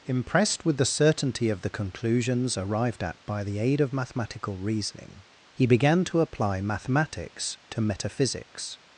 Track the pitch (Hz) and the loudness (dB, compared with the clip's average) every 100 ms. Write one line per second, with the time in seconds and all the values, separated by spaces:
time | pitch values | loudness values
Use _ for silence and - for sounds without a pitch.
0 | - 127 120 170 214 - 165 135 131 - | -2 -2 2 2 2 0 -2 0 0 4
1 | 151 156 139 - 113 98 101 - 101 - | 4 4 -2 0 0 0 -4 -4 -6 -2
2 | 117 120 117 123 127 - 98 107 120 - | 0 2 2 0 0 -2 -2 0 0 -2
3 | 90 - - 104 101 101 120 143 139 135 | -6 -6 -6 -4 -2 0 2 2 2 0
4 | 127 131 107 - - 95 98 110 98 - | -4 -6 -6 -6 -8 -4 -2 -2 -4 -10
5 | - - - - - - 123 117 143 175 | -18 -20 -20 -20 -20 0 4 6 6 4
6 | 180 165 156 - 107 95 101 104 - 135 | 2 2 0 0 0 0 -2 -4 0 0
7 | 156 - - - - - - - 107 95 | 0 -4 -10 -8 -10 -10 -8 -2 -2 -2
8 | 104 - 131 - - - - - - | -6 -2 -2 -2 -10 -14 -14 -14 -20